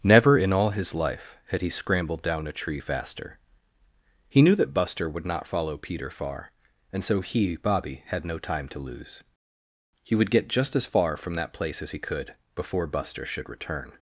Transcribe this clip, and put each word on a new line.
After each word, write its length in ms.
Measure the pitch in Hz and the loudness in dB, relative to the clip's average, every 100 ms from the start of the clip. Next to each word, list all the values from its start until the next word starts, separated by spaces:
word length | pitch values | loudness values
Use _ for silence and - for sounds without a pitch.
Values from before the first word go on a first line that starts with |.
Never 340 | 98 110 143 143 | 10 10 10 6
in 140 | 95 | 4
all 200 | 95 104 | 2 2
his 240 | 101 90 | 0 -4
life 420 | 80 76 62 - - - | -2 -2 -2 -14 -20 -6
had 120 | 92 | -4
he 80 | 90 | -2
scrambled 540 | - - 92 82 82 | -4 0 0 0 -4
down 240 | 85 80 76 | -2 -4 -4
a 40 | |
tree 280 | - - 73 | -6 -6 -6
faster. 580 | - 65 - - - - _ _ _ _ _ _ _ _ _ | -4 -4 -4 -8 -12 -16 _ _ _ _ _ _ _ _ _
He 140 | 139 | 6
knew 140 | 156 | 6
that 180 | 208 - | 6 2
Buster 360 | 76 90 - 82 | 2 0 -2 -4
would 160 | 80 | -4
not 220 | 85 82 - | -4 -6 -4
follow 300 | 87 80 73 | -4 -4 -6
Peter 320 | - 82 67 | -8 -8 -8
far, 420 | - 71 69 - _ _ _ _ | -8 -8 -8 -12 _ _ _ _
and 120 | 98 | -6
so 180 | - 101 | 0 0
he, 340 | 92 117 98 | 0 0 0
Bobby, 460 | 82 104 98 76 67 - | 0 0 0 -2 -12 -6
had 180 | 90 | -6
no 140 | 85 82 | -4 -8
time 280 | - 78 67 | -4 -6 -4
to 100 | 76 | -10
lose. 440 | 65 60 - - _ _ _ _ _ _ _ _ | -10 -10 -12 -14 _ _ _ _ _ _ _ _
He 120 | - | -2
would 160 | 110 95 | 2 4
get 160 | 113 - | 4 4
just 280 | 120 139 | 0 2
as 100 | - | 0
far 320 | - 101 85 76 | 2 2 2 -2
from 180 | 90 | -6
that 180 | 85 78 | -4 -6
place 280 | - 82 - | -4 -6 -4
as 100 | 78 | -6
he 80 | 78 | -8
could 340 | - 76 67 - _ | -6 -6 -6 -14 _
before 320 | - - 92 78 | -10 -4 -4 -2
Buster 380 | 73 - - | -4 -4 -6
should 240 | - - - | -8 -8 -10
return. 420 | - - 76 65 - _ | -12 -8 -8 -8 -18 _